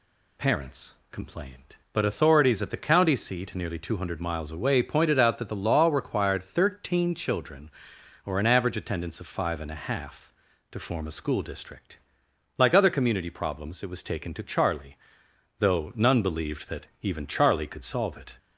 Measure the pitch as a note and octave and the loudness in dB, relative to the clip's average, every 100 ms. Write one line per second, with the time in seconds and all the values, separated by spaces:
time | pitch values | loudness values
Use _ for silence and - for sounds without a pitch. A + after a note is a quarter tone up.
0 | _ _ _ _ C3+ F#2 C2+ - - - | _ _ _ _ 0 0 -4 -12 -14 -18
1 | _ - - - C#2 B1+ - - _ - | _ -10 -8 -10 -12 -14 -20 -20 _ 0
2 | G#2 - D#3 D#3 C3 G2+ G2+ - - E3 | 0 4 6 6 6 2 -2 -6 2 4
3 | E3+ C3+ - F2+ F#2+ F#2 F2 E2 - G2+ | 6 2 -2 -6 -4 -4 -4 -4 -4 -2
4 | F2 E2 E2+ E2 D#2 E2 B2 C3+ A#2+ D3+ | -2 -4 -2 -2 -4 -4 2 2 2 0
5 | D#3+ C3+ A#2 A2+ A2 G#2 G2+ C3+ E3 C#3+ | 2 4 4 2 -6 -2 2 4 4 2
6 | - A2 G2 F#2+ - - G3 G3 - F3 | -2 0 2 0 -2 0 0 0 -2 0
7 | F3 E3 - F#2+ D#2 C#2 D2+ - - - | 0 -2 -2 -4 -4 -14 -16 -20 -20 -20
8 | - - - F#2+ A2 B2 A#2+ A2 - F#2 | -20 -14 -4 0 4 4 4 -4 -4 -4
9 | E2+ - E2+ - F2 E2 D2+ D#2 - G#2 | -4 -8 -10 -4 -2 -2 -6 -8 -6 -6
10 | C#2+ - - _ _ _ _ G2 - E2+ | -8 -16 -20 _ _ _ _ -12 -6 -6
11 | D#2 - - A#2 D#2+ C#2 - - _ - | -4 -6 -2 -2 -4 -10 -12 -16 _ -20
12 | _ _ _ _ _ - B2+ F3 F#3+ - | _ _ _ _ _ 2 6 6 6 4
13 | B2 G2+ E2+ - E2 D2 D2+ E2+ F#2 F2+ | 2 2 -2 -4 -4 -4 -8 -8 -8 -8
14 | - E2 E2+ D#2+ G2+ - B2+ D2+ C#2 - | -6 -6 -4 -8 -4 0 2 0 -8 -20
15 | _ _ _ _ _ _ G2+ F2+ D#2 G#2+ | _ _ _ _ _ _ 2 2 -2 2
16 | A#2+ C3 F#2 E2 D2+ D2+ - D#2 - _ | 4 4 2 -2 -4 -6 -8 -10 -10 _
17 | G#2 D#2+ D2 - C#3+ E2 D#2 - - B2 | -4 -4 -6 2 4 4 -2 -8 -6 -4
18 | G#2 C#2 - - _ | -4 -6 -18 -20 _